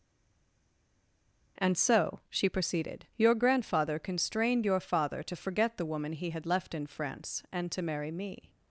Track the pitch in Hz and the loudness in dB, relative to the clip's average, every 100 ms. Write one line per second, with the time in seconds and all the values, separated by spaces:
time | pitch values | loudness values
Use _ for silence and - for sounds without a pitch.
0 | _ _ _ _ _ _ _ _ _ _ | _ _ _ _ _ _ _ _ _ _
1 | _ _ _ _ _ - 185 180 - 220 | _ _ _ _ _ 0 2 4 4 4
2 | 160 - _ - 190 190 180 170 156 - | 4 -4 _ 0 0 0 -2 -2 -4 -8
3 | - - 220 233 247 262 - 165 151 151 | -14 4 4 6 4 2 2 0 2 -2
4 | - 180 - 220 226 247 208 185 - 170 | -2 -4 -2 0 2 2 2 0 2 0
5 | 147 131 156 175 - 175 - - 160 151 | 0 -2 -6 -6 -2 0 0 0 -4 -2
6 | 151 156 170 160 165 180 - 156 143 - | -4 -4 -4 -4 0 -2 -2 -6 -6 -4
7 | 143 - - - - 180 175 - 170 147 | -6 -6 -10 -10 -6 -4 -4 -4 -2 -2
8 | 147 170 196 - - _ _ | -4 -6 -8 -10 -16 _ _